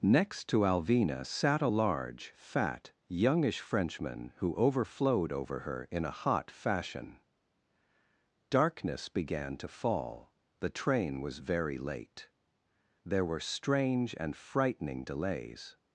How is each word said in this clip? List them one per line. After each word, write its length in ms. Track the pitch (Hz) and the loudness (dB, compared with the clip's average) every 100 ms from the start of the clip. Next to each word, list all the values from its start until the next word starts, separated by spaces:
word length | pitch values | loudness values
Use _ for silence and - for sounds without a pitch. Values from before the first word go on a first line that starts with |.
Next 440 | 98 135 196 - - | 8 6 4 -6 0
to 140 | 113 | 4
Alvina 600 | 101 90 80 120 87 65 | 4 4 4 4 4 0
sat 380 | 67 - 147 151 | -6 0 2 2
a 60 | |
large, 640 | 143 107 110 73 62 62 - - | 2 2 2 2 -4 -10 -16 -18
fat, 560 | - - 90 62 - _ _ | -4 0 0 -4 -14 _ _
youngish 500 | 87 117 165 135 - | 2 4 4 2 -2
Frenchman 760 | - 110 82 - 69 60 60 - | -2 0 0 -2 -6 -6 -12 -2
who 180 | 90 | -2
overflowed 800 | 82 127 131 107 - 135 117 80 | 4 2 2 -4 0 2 2 0
over 280 | 69 67 67 | -2 -4 -6
her 280 | 73 64 65 | -6 -8 -4
in 140 | 87 | -4
a 100 | 78 | -4
hot 380 | - 143 95 - | -2 0 0 -2
fashion. 680 | - 120 95 - - 53 53 _ _ _ _ _ _ _ _ _ _ _ _ _ | -6 -2 -2 -4 -10 -12 -16 _ _ _ _ _ _ _ _ _ _ _ _ _
Darkness 600 | 131 160 - 87 67 - | 4 4 0 -4 -4 -4
began 480 | 101 76 78 69 67 | -4 -2 -4 -4 -6
to 100 | 78 | -10
fall. 680 | - 120 95 60 57 - _ _ _ | -4 0 0 -2 -10 -18 _ _ _
The 100 | 90 | -6
train 500 | - - 131 85 67 | -2 0 2 0 -2
was 200 | 69 65 | -6 -6
very 400 | 67 85 78 65 | -2 0 0 -4
late. 500 | 69 65 - - - _ _ _ _ _ _ _ 87 | -6 -6 -10 -16 -20 _ _ _ _ _ _ _ -2
There 180 | 95 | 0
were 160 | 87 80 | 0 -2
strange 760 | - - - 139 131 123 120 - | -4 -6 0 2 2 2 0 -2
and 160 | 80 - | -6 -6
frightening 680 | - 135 131 - 76 64 | -4 0 0 0 -4 -4
delays. 760 | 65 71 95 76 58 58 - - _ | -4 -2 -2 -2 -6 -14 -16 -20 _